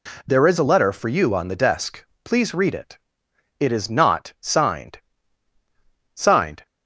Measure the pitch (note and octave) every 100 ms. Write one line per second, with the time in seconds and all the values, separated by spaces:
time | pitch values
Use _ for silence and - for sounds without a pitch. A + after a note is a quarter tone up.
0 | - - - C3 D#3+ F3 C#3 F3+ G2 -
1 | A#2 D#3+ D3+ F#2+ F2+ F#2 B2+ D#2+ - -
2 | _ _ - A#3+ A3 E3+ F#3+ D#2+ - -
3 | _ _ _ _ _ _ C#3 A2+ G#2 A2+
4 | D3 D#2+ - _ - D#3+ C#3 D#2 A#1 -
5 | _ _ _ _ _ _ _ _ _ _
6 | _ - - E3 D#2+ D2+ _ _